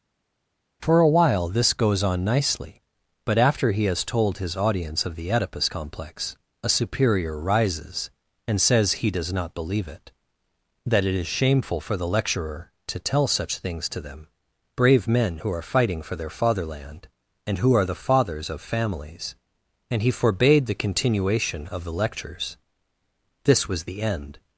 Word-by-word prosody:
For 165 +1 +5
a 165 -2 +7
while 150 - +4
this 115 +4 +3
goes 105 -4 +1
on 90 -2 0
nicely, 135 +6 0 0.4
but 110 - -1
after 125 0 +4
he 105 +1 0
has 90 -3 0
told 105 -6 -1
his 90 -2 -5
audience 95 -6 0
of 85 - -6
the 85 +3 -7
Oedipus 120 0 +1
complex, 75 -1 -7 0.3
a - - -3
superior 95 - +1
rises 95 -1 -1 0.4
and 100 -4 0
says 110 -6 +5
he 110 - -1
does 90 0 -4
not 85 -3 -5
believe 90 +2 -4
it, - - -17 0.7
that 105 -5 +3
it 95 0 0
is 85 -3 -3
shameful 135 +3 +1
for 105 - -4
the 90 -1 -4
lecturer 85 -6 -2 0.2
to - - -5
tell 145 0 +1
such - - 0
things 85 -4 -5
to - - -7
them, 75 +1 -15 0.5
brave 125 -3 +5
men 115 -8 +1
who 80 - -4
are 85 -1 -5
fighting 100 -6 +1
for 95 - -8
their 80 -2 -7
fatherland, 80 -9 -3 0.4
and 100 -2 -3
who 130 +1 +4
are 100 -5 +4
the 90 - -4
fathers 85 -14 0
of - - -7
families, 85 -8 -5 0.6
and 115 -3 0
he 125 - +3
forbade 125 +5 +4
the 105 - -2
continuation 100 - 0
of 90 -3 -8
the 85 -2 -8
lectures. - - -4 0.9
This - - +5
was 85 -3 -4
the 95 +5 -9
end. 80 -10 -4
95 Hz, 165 wpm, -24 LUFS, 85-115 Hz, 0.9 s, a